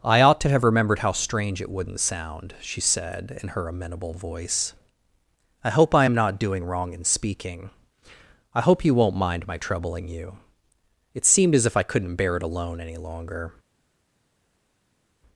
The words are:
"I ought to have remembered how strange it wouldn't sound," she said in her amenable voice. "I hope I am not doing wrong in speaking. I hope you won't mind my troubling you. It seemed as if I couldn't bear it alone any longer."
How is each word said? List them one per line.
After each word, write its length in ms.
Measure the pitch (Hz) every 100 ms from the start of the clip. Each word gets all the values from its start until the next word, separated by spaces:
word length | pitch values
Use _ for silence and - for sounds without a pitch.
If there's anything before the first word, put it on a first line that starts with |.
"I 180 | - 117
ought 200 | 135 151
to 80 | 143
have 140 | 139
remembered 360 | 117 113 107 104
how 120 | 107
strange 500 | 92 - 110 104 92
it 80 | 95
wouldn't 300 | 95 90 92
sound," 560 | - 87 80 78 - -
she 220 | - -
said 560 | - - 85 90 98 -
in 60 | -
her 180 | - 82
amenable 460 | 87 85 87 87
voice. 600 | 85 85 85 87 - - - _ _ _ _ _ _ _ _
"I 60 | 117
hope 240 | 151 160
I 120 | 151
am 120 | 131 117
not 240 | 107 98
doing 240 | 104 95
wrong 300 | 87 90 90
in 100 | 87
speaking. 680 | 85 - 107 98 92 87 98 _ _ _ - - - _ _
I 80 | 123
hope 240 | 139 180 170
you 80 |
won't 220 | 120 107 95
mind 300 | 90 87 87
my 120 | 82
troubling 500 | - 92 87 85 87
you. 300 | 85 85 98 _ _ _ _ _ _ _
It 120 | 123 -
seemed 280 | - 185
as 120 | 143 113
if 100 | 104
I 80 |
couldn't 320 | 90 120 90 87
bear 220 | 92 87
it 60 |
alone 360 | 85 87 85 85
any 160 | 82 82
longer." 580 | 80 82 85 90 82 - _ _ _ _ _ _ _ _ _ _ _ _ _ _ _ _ _